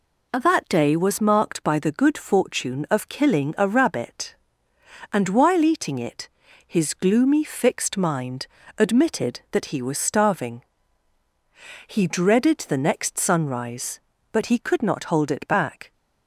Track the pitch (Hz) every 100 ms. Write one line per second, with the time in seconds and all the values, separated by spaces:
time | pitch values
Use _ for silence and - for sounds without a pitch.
0 | _ _ _ 254 330 370 - 180 147 160
1 | 190 196 214 208 - - 165 151 151 -
2 | 285 - - 196 - - 127 127 147 214
3 | - - 285 165 139 - 202 233 247 117
4 | - - - _ _ _ _ _ _ -
5 | - 208 185 208 311 370 311 320 - 131
6 | 120 - - _ _ - _ 175 151 -
7 | 185 214 262 302 302 - 262 - - -
8 | 175 135 127 127 - _ - - 214 240
9 | 320 - 123 - _ 202 - 139 123 143
10 | - 214 208 190 120 120 _ _ _ _
11 | _ _ _ _ _ _ - - - -
12 | 180 - 180 233 302 311 - 139 151 -
13 | - - - 170 147 123 120 120 - -
14 | _ _ _ 220 - 240 - 349 208 -
15 | - 160 147 139 - 202 143 - - _
16 | _ _